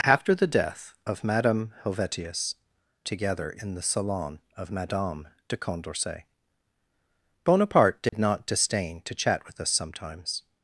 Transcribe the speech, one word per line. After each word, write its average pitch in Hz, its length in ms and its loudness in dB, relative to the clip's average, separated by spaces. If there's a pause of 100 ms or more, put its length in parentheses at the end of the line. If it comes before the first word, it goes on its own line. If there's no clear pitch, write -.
After 143 300 4
the 185 140 4
death 95 480 0 (100)
of 104 180 -4
Madame 110 600 2
Helvetius 92 720 -4 (500)
together 92 440 -2
in 98 260 -8
the 87 80 -8
salon 95 560 -2 (160)
of 92 160 -8
Madame 90 560 -4 (220)
de 120 60 -2
Condorcet. 82 680 -6 (1200)
Bonaparte 175 580 6
did - 160 0
not 104 280 0
disdain 85 560 -2
to - 120 -10
chat - 320 -2
with - 140 -20
us 80 100 -4
sometimes. 82 760 -6 (200)